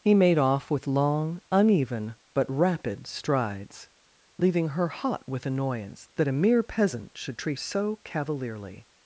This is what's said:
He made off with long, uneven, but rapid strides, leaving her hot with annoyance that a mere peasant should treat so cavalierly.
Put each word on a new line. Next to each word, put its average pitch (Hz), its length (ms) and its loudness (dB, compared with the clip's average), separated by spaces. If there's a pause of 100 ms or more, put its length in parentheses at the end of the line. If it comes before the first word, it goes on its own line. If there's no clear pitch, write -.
He 208 140 6
made 180 240 6
off 135 320 2
with 143 160 -2
long, 147 540 0 (100)
uneven, 131 640 2 (180)
but - 160 0
rapid 143 560 -2
strides, 107 840 -4 (500)
leaving 170 300 2
her 170 180 -2
hot - 400 -6
with 127 180 -6
annoyance 131 720 -6
that 156 120 2
a 139 40 0
mere 214 320 4
peasant 135 520 -2
should - 220 -10
treat 147 220 -6
so 208 480 -6
cavalierly. 117 840 -6 (180)